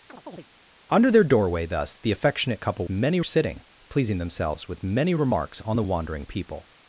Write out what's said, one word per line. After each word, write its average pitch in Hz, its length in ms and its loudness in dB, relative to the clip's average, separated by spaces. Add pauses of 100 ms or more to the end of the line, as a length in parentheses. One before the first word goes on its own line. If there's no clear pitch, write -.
(920)
Under 226 160 6
their 220 140 8
doorway 92 440 4
thus 78 360 -4
the 110 80 0
affectionate 120 480 0
couple - 300 -4
many 131 340 0
sitting, 151 420 -2 (240)
Pleasing 107 300 0
themselves 85 500 -4
with 87 140 -10
many 123 320 0
remarks 120 480 -2
on 110 160 -2
the 113 60 0
wandering 80 420 -4
people. 80 420 -10 (220)